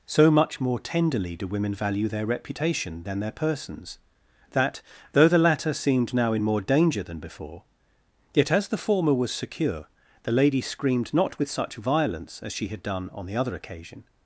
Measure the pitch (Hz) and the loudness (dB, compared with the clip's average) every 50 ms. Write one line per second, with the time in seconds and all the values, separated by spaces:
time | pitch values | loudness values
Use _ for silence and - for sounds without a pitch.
0 | _ - - 160 151 160 156 147 156 - - - 131 127 123 113 - - - 170 | _ 0 4 6 8 8 8 6 4 2 -2 -4 -2 -2 -2 -4 -6 -4 -2 0
1 | 170 160 139 107 92 87 87 85 101 90 101 101 104 104 101 95 104 104 101 101 | 0 2 0 0 -4 -4 -4 -6 -4 -4 -2 -2 -2 -2 -2 -2 -2 -2 0 0
2 | 107 107 107 107 107 107 120 120 - - 135 - 147 170 165 - - 87 82 85 | -2 -2 -2 -2 -2 -2 -2 -4 -4 -10 -6 -4 -2 -2 -2 -2 -4 -6 -8 -8
3 | 82 98 95 98 104 107 - - 156 156 156 139 - - 80 - 95 - - - | -8 -6 -4 -4 -4 -4 -4 -2 -2 -2 -2 -4 -8 -12 -12 -12 -12 -16 -16 -18
4 | _ _ _ _ _ _ _ _ _ _ - 131 131 139 - - _ - - - | _ _ _ _ _ _ _ _ _ _ 0 0 0 0 -4 -10 _ -20 -20 -20
5 | - - - 147 156 165 175 165 165 170 156 - - 156 143 - - 143 131 127 | -20 0 6 6 8 8 8 6 6 4 2 2 -2 -4 -4 0 2 2 4 4
6 | 120 110 123 123 120 117 110 107 107 110 107 104 95 - 135 151 170 170 139 107 | 2 2 0 0 2 2 2 2 2 2 0 0 2 2 4 4 4 4 2 0
7 | 87 85 85 80 78 80 - - 82 76 82 - _ _ _ _ _ _ _ _ | -6 -6 -8 -10 -10 -12 -12 -12 -12 -12 -12 -16 _ _ _ _ _ _ _ _
8 | _ _ _ _ _ _ - 180 170 - 160 202 196 - 226 180 - - 208 190 | _ _ _ _ _ _ 2 2 2 4 2 0 0 -2 -6 -4 0 0 0 2
9 | 165 151 139 123 123 113 - - - - - - 165 131 87 78 73 _ _ _ | 4 2 2 2 0 -2 -4 -8 -10 -10 -6 -4 -2 -2 -2 -6 -10 _ _ _
10 | _ _ _ _ _ 113 117 127 143 147 135 135 - - - - - 135 127 123 | _ _ _ _ _ 0 2 4 4 4 2 0 -4 -6 -8 -2 0 0 0 0
11 | 117 - - 160 190 - - - 147 - - - - - - - 104 127 143 160 | -2 0 0 0 0 0 -2 -4 -6 -4 -2 -6 -6 -6 -6 -6 -2 0 0 2
12 | 156 110 87 80 80 - - - - 104 - - 113 92 107 92 - 107 98 92 | 0 0 -4 -6 -10 -12 -14 -12 -10 -10 -6 -6 -6 -6 -6 -8 -6 -6 -6 -6
13 | 92 90 - 104 92 92 101 120 131 123 92 82 - - 87 85 85 - - 135 | -6 -8 -10 -12 -10 -6 -4 -4 -2 -4 -4 -8 -10 -14 -14 -14 -14 -16 -18 -20
14 | - _ _ _ _ | -20 _ _ _ _